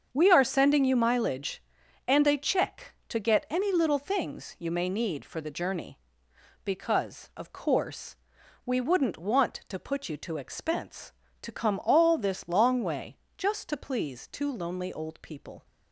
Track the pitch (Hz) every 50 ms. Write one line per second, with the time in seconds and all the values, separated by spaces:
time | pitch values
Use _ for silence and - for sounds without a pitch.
0 | _ _ _ 262 330 403 381 285 254 - - 269 269 285 285 294 277 262 262 240
1 | 233 233 247 247 233 165 131 131 - - - - _ _ _ _ _ _ _ _
2 | _ - 269 294 294 294 294 285 - - - 285 - - _ - - - _ _
3 | _ _ - 226 196 233 220 208 - _ - 370 415 403 381 339 330 302 294 277
4 | - - 392 392 311 302 - 156 - - - _ 165 165 170 175 180 185 185 214
5 | 240 214 160 139 123 - - 165 147 156 143 - 175 185 196 175 110 76 139 _
6 | _ _ _ _ _ _ _ _ - - _ _ _ 208 190 190 - - 220 170
7 | 120 104 - - - - _ - 170 - - - - 311 262 160 - 123 143 -
8 | - - - _ _ _ _ _ - - - _ _ 240 254 254 240 269 349 349
9 | 285 214 - - 165 196 233 269 247 - - - _ _ - 180 _ - 269 277
10 | - - 151 147 - - 160 147 127 - - - - - 330 175 107 87 - -
11 | - - _ _ _ _ _ _ - - - - - 220 202 190 - 220 262 320
12 | 330 330 330 277 202 196 185 - - - 170 190 226 254 254 247 226 175 151 131
13 | 90 95 139 _ _ _ _ - - 392 415 - - - 302 - - - 269 240
14 | 165 143 127 120 - - - - 285 285 262 202 170 170 180 185 185 185 - -
15 | 156 160 156 - - - 156 139 _ - 92 107 _ _ _ _ _ _